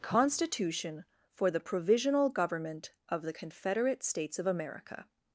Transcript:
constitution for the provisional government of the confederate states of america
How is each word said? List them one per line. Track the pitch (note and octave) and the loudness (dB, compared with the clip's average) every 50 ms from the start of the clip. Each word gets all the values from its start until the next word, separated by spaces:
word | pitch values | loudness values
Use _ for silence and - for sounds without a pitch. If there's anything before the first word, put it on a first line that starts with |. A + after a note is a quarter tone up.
constitution | - - G3 A3+ C4 C#4+ C#4+ - E4 D#4+ - - G3 E3 E3 - - E3+ D#3 D#3 - _ _ _ _ _ _ | -4 2 4 4 4 4 2 0 -2 -2 -2 -2 -2 -2 -2 -4 -6 -6 -8 -10 -14 _ _ _ _ _ _
for | - G3 F#3 | 0 0 2
the | D#3+ E3 | 2 0
provisional | - - G#3 F3+ E3 F3 A3+ A#3+ A#3+ C#4 C#4 C#4+ C#4+ C4+ | -2 -2 -2 -2 6 6 4 6 6 2 4 4 4 2
government | C4+ - F3 E3+ E3+ D#3+ D#3+ D#3+ D#3 D#3+ - - _ _ _ - | 2 0 0 0 0 -4 -4 -6 -6 -8 -12 -16 _ _ _ -4
of | - D#3+ D#3+ | -4 -4 -4
the | D#3+ | -6
confederate | D#3 - - D#3+ - - - F#3+ G3 A3 A#3+ C4 C4 - | -8 -8 -12 -12 -14 -4 -2 -2 0 2 2 0 0 -2
states | - - - - D#3 D3+ - - | -4 -4 -4 -4 -4 -4 -4 -2
of | F3 | 0
america | F#3+ F#3 E3+ D#3 D#3 - - _ - - - - _ _ _ _ _ | 0 0 0 -2 -4 -8 -12 _ -12 -14 -14 -14 _ _ _ _ _